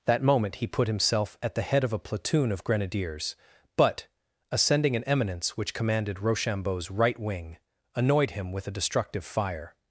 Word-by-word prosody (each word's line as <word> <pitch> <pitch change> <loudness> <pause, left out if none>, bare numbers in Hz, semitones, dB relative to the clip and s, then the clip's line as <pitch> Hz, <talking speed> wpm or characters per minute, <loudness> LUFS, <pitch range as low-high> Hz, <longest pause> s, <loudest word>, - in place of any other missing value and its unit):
That 120 +3 +3
moment 130 -8 +3
he 120 - -4
put 125 0 0
himself 105 -1 +2
at - - -4
the - - 0
head 140 0 +2
of 125 -3 -1
a 110 - -1
platoon 125 +4 0
of 95 -2 -5
grenadiers, 95 -7 -2 0.4
but, - - +4 0.4
ascending 145 -3 +4
an 115 - -2
eminence 105 -12 0
which 110 - -4
commanded 110 -4 -1
Rochambeau's 100 -5 -1
right 115 +4 +2
wing, 90 -7 -6 0.4
annoyed 140 +3 +3
him 95 -3 -7
with 95 +1 -7
a - - -4
destructive 100 -3 -1
fire. - - -4
110 Hz, 170 wpm, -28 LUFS, 95-120 Hz, 0.4 s, but